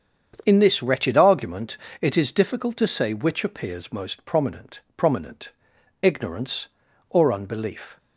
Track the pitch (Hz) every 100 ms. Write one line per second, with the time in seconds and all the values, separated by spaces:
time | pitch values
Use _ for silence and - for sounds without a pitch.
0 | _ _ _ - - 202 208 - 123 131
1 | - 120 190 175 - 90 - - - -
2 | 156 170 139 - 185 - 240 226 214 -
3 | 113 107 156 - 202 - 104 87 - 104
4 | 92 - - 160 131 90 - - _ -
5 | 165 120 78 - - _ _ _ _ _
6 | 190 147 92 87 131 - - _ _ _
7 | _ 185 151 101 98 110 110 - - -
8 | _